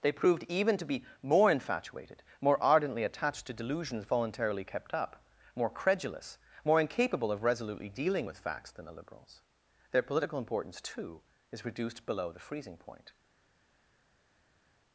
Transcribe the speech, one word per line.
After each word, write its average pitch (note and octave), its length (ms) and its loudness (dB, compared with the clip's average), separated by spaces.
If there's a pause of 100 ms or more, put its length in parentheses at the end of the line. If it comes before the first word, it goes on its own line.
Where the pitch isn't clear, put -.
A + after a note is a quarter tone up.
They D3 100 4
proved F3 360 4
even G3+ 300 2
to F3 80 -6
be C#3 200 -2 (160)
more F3 300 6
infatuated, - 720 -4 (180)
more C#3 200 4
ardently C#3 420 4
attached C#3+ 440 -2
to B2+ 60 -8
delusions B2+ 520 -4
voluntarily A2 580 0
kept - 300 -8
up, - 300 -6 (320)
more A#2 140 0
credulous, - 680 -2 (280)
more D#3+ 160 6
incapable D#3 500 0
of G#2 120 -2
resolutely G#2+ 460 0
dealing C#3 380 -2
with D#2+ 140 -10
facts - 320 -8
than - 140 -16
the E2 80 -14
Liberals. - 480 -20 (500)
Their B2+ 120 2
political D#3 360 -4
importance, A2 420 -6
too, G#2 400 -12 (300)
is - 140 -12
reduced A#2 420 -8
below F#2 240 -4
the E2 80 -18
freezing B2+ 380 -12
point. - 360 -20 (1800)